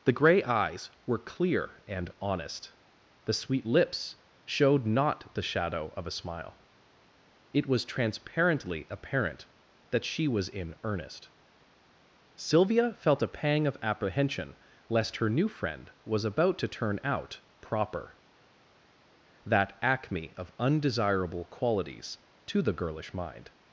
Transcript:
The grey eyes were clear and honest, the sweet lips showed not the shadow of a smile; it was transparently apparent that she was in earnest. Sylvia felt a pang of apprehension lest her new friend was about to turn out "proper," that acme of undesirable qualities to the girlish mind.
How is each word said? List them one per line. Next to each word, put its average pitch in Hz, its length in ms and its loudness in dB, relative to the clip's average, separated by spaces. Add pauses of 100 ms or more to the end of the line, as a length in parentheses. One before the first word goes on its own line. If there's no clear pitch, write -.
The 135 100 6
grey 160 280 6
eyes 98 480 0 (160)
were 117 140 0
clear - 680 -2
and 90 240 -4 (100)
honest, 92 540 -4 (520)
the 110 80 0
sweet - 340 -2
lips - 500 0 (300)
showed 139 420 4
not 131 480 0
the 95 80 -4
shadow 85 540 -4
of 87 100 -8
a 85 100 -8
smile; 82 400 -10 (960)
it 143 140 2
was 127 180 2
transparently 123 1040 0
apparent 101 580 -2 (420)
that 120 160 2
she 160 220 -2
was 104 220 0
in 85 340 -8
earnest. 92 480 -6 (1040)
Sylvia 220 580 4
felt - 300 2
a 107 100 -2
pang 151 320 2
of 139 160 0
apprehension 104 760 -2 (320)
lest 113 300 0
her 110 140 2
new 170 180 2
friend 73 420 -8 (140)
was 107 200 0
about 160 340 2
to 120 80 -2
turn 104 360 -2
out 107 380 -4 (200)
"proper," - 580 -4 (1300)
that 101 340 2
acme 104 560 -2
of 90 220 -10
undesirable 104 840 2
qualities 85 720 -4 (300)
to 202 160 0
the 107 100 2
girlish 80 400 -6
mind. 69 380 -8 (220)